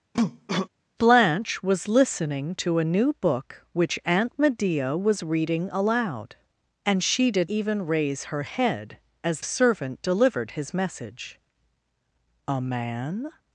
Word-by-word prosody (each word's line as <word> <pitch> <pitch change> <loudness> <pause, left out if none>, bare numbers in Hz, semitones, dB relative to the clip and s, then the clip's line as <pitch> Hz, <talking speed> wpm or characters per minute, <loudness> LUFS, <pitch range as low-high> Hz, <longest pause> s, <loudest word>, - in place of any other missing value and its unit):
Blanche 230 -4 +5
was 190 -1 0
listening 175 - +1
to 170 -2 0
a 165 - +1
new 210 - +2
book 140 -8 -2
which 170 -1 0
Aunt 190 +8 +1
Medea 180 - +1
was 205 +1 +1
reading 165 +2 -1
aloud, 220 +5 -1 0.5
and 195 -2 +3
she 255 +6 +3
did 185 -2 0
even 210 -1 -2
raise 150 -3 -1
her 145 -1 -5
head 190 - -2 0.3
as 165 -2 -2
servant 185 - +1
delivered 180 - +2
his 150 +3 -8
message. 130 - -6 1.1
"A 135 -1 -2
man?" 130 - -5
180 Hz, 120 wpm, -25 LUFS, 150-215 Hz, 1.1 s, Blanche